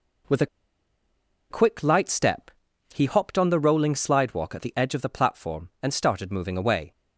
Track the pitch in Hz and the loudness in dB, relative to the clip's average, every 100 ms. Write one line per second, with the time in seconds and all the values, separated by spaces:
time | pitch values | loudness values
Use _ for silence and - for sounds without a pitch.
0 | _ _ _ 143 143 _ _ _ _ _ | _ _ _ 0 0 _ _ _ _ _
1 | _ _ _ _ _ - 220 - 147 170 | _ _ _ _ _ 2 2 2 2 2
2 | - - 117 82 - _ _ _ _ - | 0 0 0 -2 -12 _ _ _ _ -2
3 | 135 208 - - 180 170 151 156 151 139 | 2 2 0 0 2 2 2 2 0 0
4 | - 139 127 85 80 - 120 - 131 135 | 0 2 0 -4 -6 -8 -6 -4 -2 -2
5 | - - 131 - 82 80 87 _ 135 - | -6 0 0 0 -10 -10 -12 _ -6 0
6 | 151 98 95 98 90 90 107 95 76 _ | 0 -2 -6 -6 -4 -2 0 -2 -4 _
7 | _ | _